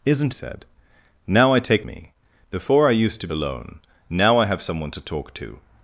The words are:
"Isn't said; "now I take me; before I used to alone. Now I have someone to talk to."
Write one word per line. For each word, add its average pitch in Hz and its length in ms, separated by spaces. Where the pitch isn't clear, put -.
"Isn't 143 280
said; - 340
"now 123 260
I 127 60
take 113 260
me; - 280
before 139 380
I 123 40
used 110 300
to 87 60
alone. 71 500
Now 104 300
I 107 80
have 98 140
someone 80 300
to 78 100
talk 73 340
to." 55 240